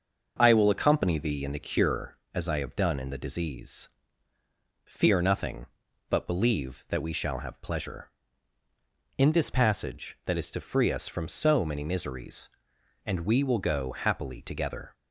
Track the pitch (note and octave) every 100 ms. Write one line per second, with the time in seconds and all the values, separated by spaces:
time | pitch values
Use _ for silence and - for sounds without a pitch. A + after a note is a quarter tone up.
0 | _ _ _ - A#2+ A2 G#2 G2 D3 D3+
1 | F#2 D#2+ D2+ D2 C#2 C#2+ - - E2+ A#1
2 | A1 _ _ - D#2+ D2+ C2+ - F#2 C#2+
3 | C2+ C2+ C#2+ - E2 B1 - - - _
4 | _ _ _ _ _ _ _ _ _ -
5 | A#2 F#2+ F2+ G2 C2+ A1+ A#1+ _ _ _
6 | _ E2+ - F2+ A#2 F#2 C2 - _ E2+
7 | E2 D#2+ D#2 B1+ C#2+ - - E2 - G#1+
8 | - _ _ _ _ _ _ _ _ _
9 | _ - C#3 D#3+ - C3 A#2 G2+ C#2 -
10 | - - - E2+ - F2 - C3+ G#2+ C2+
11 | - - E2 - D#3 D3+ D#2+ D2 D2+ F2+
12 | - B1+ A#1 - - _ _ _ _ _
13 | - F#2 E2+ B2 C#3 A#2 F2 D2 C2 -
14 | G#2+ - C2+ A#1+ - D2+ D2 A1 - _
15 | _